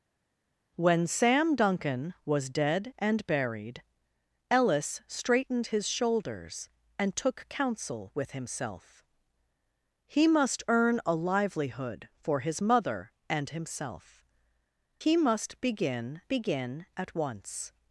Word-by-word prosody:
When 170 -1 +4
Sam 270 - +5
Duncan 180 - +1
was 145 -3 0
dead 160 - 0
and 215 +1 +1
buried, 120 -7 -2 0.7
Ellis 240 - +3
straightened 245 -1 +1
his 215 -3 0
shoulders 160 - -2 0.3
and 195 -2 0
took 260 -1 -1
counsel 210 - -3
with 140 - -4
himself. 125 -4 -8 1.0
He 300 +2 +5
must 300 -7 +4
earn 235 0 +5
a 165 - +3
livelihood 155 - -2
for 145 -4 -1
his 160 +6 -3
mother 240 +3 +2 0.2
and 150 -3 -1
himself, 165 +1 -9 0.7
he 315 +2 +4
must 230 -10 +1
begin 155 - -2
begin 165 - -2
at 185 -1 -7
once. 135 - -5
175 Hz, 105 wpm, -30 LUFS, 140-235 Hz, 1.0 s, Sam